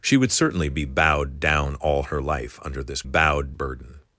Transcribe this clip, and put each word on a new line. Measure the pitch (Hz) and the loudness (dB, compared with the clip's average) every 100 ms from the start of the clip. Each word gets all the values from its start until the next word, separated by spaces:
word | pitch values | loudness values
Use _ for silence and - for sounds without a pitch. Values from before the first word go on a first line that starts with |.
She | - 135 | 4 4
would | 127 | 4
certainly | - 156 90 73 | 4 2 2 -2
be | 71 | -2
bowed | 69 67 80 73 69 71 | -2 2 4 4 0 -2
down | 78 76 69 | 0 2 0
all | 71 78 71 | -2 0 0
her | 71 76 | 0 -4
life | 69 73 64 - | -2 -4 -6 -10
under | 73 69 | -10 -8
this | 65 69 | -8 -8
bowed | 65 80 78 73 69 | -2 2 4 2 -2
burden. | 71 67 64 60 - _ | -6 -8 -8 -14 -20 _